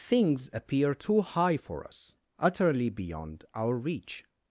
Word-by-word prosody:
Things 155 - +3
appear 140 +6 0
too 215 +6 +3
high 170 -3 +2
for - - -10
us, - - -10 0.2
utterly 165 -8 +3
beyond 80 -6 -9
our 115 +2 0
reach. 145 +3 -5
140 Hz, 135 wpm, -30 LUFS, 115-175 Hz, 0.2 s, Things